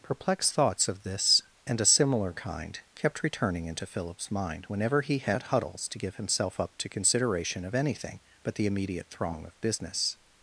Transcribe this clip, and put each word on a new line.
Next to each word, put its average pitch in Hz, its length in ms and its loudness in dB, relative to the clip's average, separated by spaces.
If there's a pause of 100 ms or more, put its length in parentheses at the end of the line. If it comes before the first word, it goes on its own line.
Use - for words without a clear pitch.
Perplexed - 520 0
thoughts 120 340 4
of 95 160 -6
this - 400 4 (240)
and 117 120 0
a 107 60 2
similar 113 480 6
kind 80 460 -8 (160)
kept - 260 0
returning 87 460 0
into - 180 -6
Philip's 87 460 -6
mind 85 360 -4
whenever 113 340 0
he 139 180 0
had 113 240 0
huddles - 460 -2
to 107 100 -10
give 95 160 -4
himself 98 440 -2
up 87 180 -2
to - 100 -8
consideration 98 800 0
of 98 100 -6
anything 123 460 -2 (240)
but 113 100 -4
the 110 100 0
immediate 98 440 -2
throng 82 360 -4
of - 140 -18
business. - 580 -2 (260)